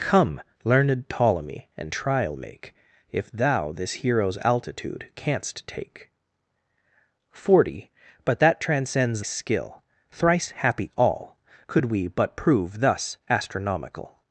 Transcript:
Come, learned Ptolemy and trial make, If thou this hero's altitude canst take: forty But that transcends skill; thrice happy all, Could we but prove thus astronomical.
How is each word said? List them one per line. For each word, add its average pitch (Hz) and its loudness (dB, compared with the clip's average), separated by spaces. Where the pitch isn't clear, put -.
Come, 110 2
learned 131 2
Ptolemy 85 0
and 78 -8
trial 120 -2
make, - -16
If - -4
thou 110 0
this 92 -8
hero's 107 0
altitude - -2
canst - -6
take: - -14
forty 101 2
But 127 0
that 160 6
transcends 127 0
skill; - -4
thrice 170 0
happy - -2
all, - 0
Could 123 2
we 104 0
but 98 -2
prove 104 2
thus 113 0
astronomical. 98 -4